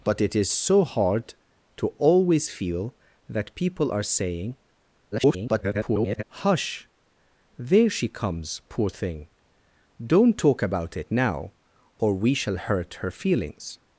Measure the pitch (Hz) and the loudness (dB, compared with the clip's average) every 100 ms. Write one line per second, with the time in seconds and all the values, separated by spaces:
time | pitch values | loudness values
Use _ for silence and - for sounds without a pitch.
0 | - 104 104 110 98 - - 196 170 - | -2 0 0 2 0 0 2 2 2 0
1 | 95 107 - - _ _ _ - 110 - | 2 0 -4 -20 _ _ _ -6 -6 2
2 | 147 185 180 160 - - 90 87 113 _ | 4 4 4 2 0 -4 -4 -2 -6 _
3 | _ _ - 110 104 - 180 180 147 104 | _ _ -8 -6 -6 -4 -4 -2 -2 -2
4 | 104 - 92 85 101 131 _ _ _ _ | -2 -2 -2 -4 -8 -10 _ _ _ _
5 | _ 107 139 90 110 110 - 101 - 104 | _ 2 2 2 -2 0 0 -2 0 0
6 | 107 - - - 196 180 - - - _ | 0 -4 -8 -2 0 0 -2 -10 -16 _
7 | _ _ _ _ _ - 123 196 233 - | _ _ _ _ _ -14 2 4 4 0
8 | 120 - 101 85 78 - _ - 101 - | -4 -2 -4 -4 -8 -12 _ -2 -2 -2
9 | 95 78 73 _ _ _ _ _ _ _ | -8 -8 -14 _ _ _ _ _ _ _
10 | 117 175 240 208 151 123 98 92 82 87 | 2 6 6 6 2 2 -2 -2 -4 -8
11 | - 113 127 73 - _ _ _ _ _ | -2 0 0 -2 -8 _ _ _ _ _
12 | 107 98 110 135 - 90 - 98 85 - | 0 2 2 0 -2 -6 -2 -2 -2 -8
13 | 95 - 190 156 76 - - - _ | -8 -4 0 0 -2 -10 -18 -18 _